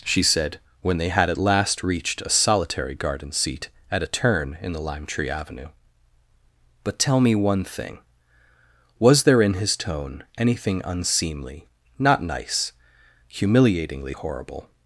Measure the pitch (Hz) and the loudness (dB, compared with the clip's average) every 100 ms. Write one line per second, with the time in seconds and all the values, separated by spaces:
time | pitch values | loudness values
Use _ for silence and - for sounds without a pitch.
0 | - - 90 82 76 - _ _ 92 87 | 0 0 2 0 -2 -8 _ _ -2 0
1 | 85 87 87 80 98 98 101 - 92 87 | 0 2 2 2 2 2 0 -2 -2 -2
2 | - - 92 - - 104 82 - 65 71 | -4 -8 -2 0 2 2 0 -4 -6 -4
3 | 78 69 69 - - 64 - - - 95 | -4 -4 -6 -4 -4 -6 -12 -16 -6 -4
4 | 82 - 123 95 71 73 95 80 76 73 | -4 0 0 0 -2 -8 -8 -6 -6 -8
5 | 73 - 69 76 76 64 71 _ _ _ | -8 -6 -4 -6 -8 -14 -16 _ _ _
6 | _ _ _ _ _ _ _ _ - - | _ _ _ _ _ _ _ _ -8 -2
7 | 147 131 123 107 101 98 90 - - - | 2 4 4 4 2 0 -2 -8 -10 -14
8 | _ _ _ _ _ _ _ _ _ _ | _ _ _ _ _ _ _ _ _ _
9 | 117 143 151 127 104 95 101 - - 76 | 6 8 6 6 4 2 -2 -4 -6 -6
10 | 69 71 - - 120 117 - 92 - 90 | -8 -12 -16 -2 0 0 -2 -4 -4 -4
11 | 87 - 85 73 64 73 - _ _ - | -2 -2 -2 -6 -10 -14 -20 _ _ 0
12 | 139 139 87 127 - - - _ _ _ | 2 2 0 -8 -6 -6 -6 _ _ _
13 | _ _ _ - 101 120 127 85 78 67 | _ _ _ -2 4 6 6 4 -4 -8
14 | 67 69 85 65 65 67 - _ | -8 -8 -8 -8 -10 -14 -14 _